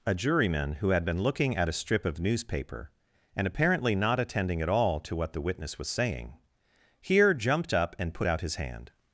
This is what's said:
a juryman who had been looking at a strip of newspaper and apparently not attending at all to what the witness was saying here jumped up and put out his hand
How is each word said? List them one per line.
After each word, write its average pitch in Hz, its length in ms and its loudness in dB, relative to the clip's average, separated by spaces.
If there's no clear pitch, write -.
a 101 100 2
juryman 87 600 2
who 98 120 0
had 87 160 4
been 85 160 0
looking 131 340 0
at 85 140 2
a - 40 -4
strip - 320 -2
of 80 140 -2
newspaper 76 720 -4
and 98 100 0
apparently 127 500 2
not 110 240 2
attending 90 420 -2
at 80 80 0
all 98 320 2
to - 140 -6
what 82 180 -4
the 78 80 -4
witness 80 360 -4
was 71 120 -8
saying 67 440 -4
here 202 340 4
jumped 135 400 0
up 85 240 2
and 85 160 -2
put 104 140 -2
out 82 160 2
his 80 140 -4
hand 60 360 -10